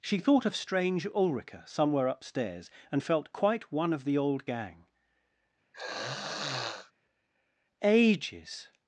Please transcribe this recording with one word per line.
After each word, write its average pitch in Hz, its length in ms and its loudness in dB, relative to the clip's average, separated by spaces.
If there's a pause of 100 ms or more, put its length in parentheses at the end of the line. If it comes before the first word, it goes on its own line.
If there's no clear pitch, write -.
She - 160 0
thought 269 280 4
of 208 100 0
strange 185 580 -2
Ulrica 175 540 -2
somewhere 147 400 2
upstairs 101 640 -6 (200)
and 139 120 0
felt 160 320 -2
quite 214 400 0
one 165 200 0
of 139 120 -4
the 143 120 0
old 139 300 -2
gang. 98 400 -8 (3000)
"Ages 208 880 2 (200)